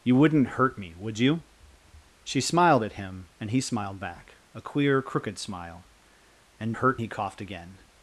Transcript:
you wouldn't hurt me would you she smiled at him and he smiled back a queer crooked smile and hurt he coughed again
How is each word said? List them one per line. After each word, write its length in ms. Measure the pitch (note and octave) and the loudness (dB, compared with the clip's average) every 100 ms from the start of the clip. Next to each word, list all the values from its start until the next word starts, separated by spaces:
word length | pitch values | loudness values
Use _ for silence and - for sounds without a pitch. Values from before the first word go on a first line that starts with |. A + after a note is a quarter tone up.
you 120 | B2 | 6
wouldn't 320 | B2+ D#3 D3+ B2 | 6 6 6 2
hurt 300 | - C3 - | 2 0 0
me 180 | F2+ E2 | -14 -10
would 220 | A2 G#2+ | -8 2
you 220 | B2+ E3 - _ - _ _ - _ _ | 2 2 -4 _ -20 _ _ -20 _ _
she 180 | - C#3 | -6 -4
smiled 420 | - - F3 C3+ | 0 4 6 4
at 100 | G#2+ | 2
him 340 | - G2 F#2 F#2 _ | -8 -12 -12 -16 _
and 120 | A2 | -2
he 100 | B2+ | -2
smiled 400 | - A#2 G2+ F#2+ | -2 -4 -6 -8
back 360 | F#2 E2+ - - _ | -10 -12 -20 -20 _
a 80 | A2+ | -16
queer 400 | - D3+ C#3+ C3+ | -6 0 2 2
crooked 360 | C3 C#3+ A2 G2+ | 0 -6 -6 -10
smile 480 | - F2+ E2+ E2+ - _ _ _ _ _ _ _ | -10 -10 -12 -16 -20 _ _ _ _ _ _ _
and 160 | A2 | -6
hurt 300 | A2 C3 B2+ | 0 0 0
he 80 | A2 | -8
coughed 340 | - G2+ - | -6 -8 -8
again 380 | G2+ F#2 E2+ F#2+ - _ | -12 -12 -14 -20 -20 _